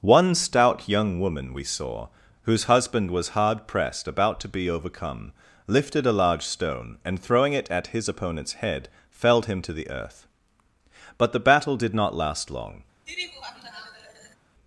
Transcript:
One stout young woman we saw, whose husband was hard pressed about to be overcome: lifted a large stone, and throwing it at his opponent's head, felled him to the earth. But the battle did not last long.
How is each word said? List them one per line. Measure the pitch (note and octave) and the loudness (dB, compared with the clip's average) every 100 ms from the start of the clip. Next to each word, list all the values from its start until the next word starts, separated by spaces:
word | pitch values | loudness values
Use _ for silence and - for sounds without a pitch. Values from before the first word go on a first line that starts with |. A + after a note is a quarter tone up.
One | F#2+ C#3 F#3 | 8 8 8
stout | E3+ - B2+ A#2+ - - | 0 0 4 4 2 0
young | G#2 G#2+ F2 | 0 0 0
woman | F#2+ D2+ C2 | -2 -4 -8
we | C2+ | -10
saw, | C#2 - C2+ A1 A#1 _ _ _ | -8 -8 -8 -8 -12 _ _ _
whose | - A2 | 0 0
husband | - B2 B2 A#2 F#2 | 4 4 4 -2 0
was | F2 E2 | -2 -2
hard | G#2+ G#2 A2 - | 0 0 0 -4
pressed | G2+ D2 - - | -2 -2 -4 -8
about | - G#2 - | 0 0 -2
to | G2 | -8
be | F#2+ F2 | -4 -2
overcome: | E2+ D#2+ - E2 A#1+ G#1 _ _ _ - | -4 -6 -8 -10 -10 -14 _ _ _ 0
lifted | A#2+ C#3+ D3+ B2+ | 0 2 0 2
a | |
large | G#2 F2+ E2 | 4 2 2
stone, | - - E2+ B1+ A#1 - | -4 -4 -4 -4 -10 -12
and | - F#2 | -8 -8
throwing | - B2 C#3 | 2 2 4
it | C#3 - | 0 -2
at | F2+ - | -4 -4
his | A2+ G#2 | -6 -4
opponent's | - F#2 D#2+ C#2 | -4 -6 -6 -8
head, | - G#2+ C#2+ - _ _ | -6 -4 -6 -8 _ _
felled | _ A#2 A#2+ | _ 4 4
him | A2 F#2+ | 2 -6
to | E2+ | -6
the | D#2+ - | -10 -8
earth. | C2 G#1+ - _ _ _ _ _ _ _ - - _ | -10 -10 -16 _ _ _ _ _ _ _ -20 -20 _
But | A#2+ | 0
the | A#2+ | 4
battle | C3 C#3+ D3 B2+ | 6 6 4 -2
did | A2+ | -2
not | G#2+ G#2 | 0 0
last | E2 D#2 D2+ - | 0 -4 -4 -8
long. | B1+ G#1 G1+ - _ - F4+ F4 C4+ A#3+ B3 A#3+ A#3+ - - - - - _ _ _ | -10 -10 -16 -20 _ -12 -10 -10 -12 -18 -18 -20 -20 -20 -20 -20 -20 -20 _ _ _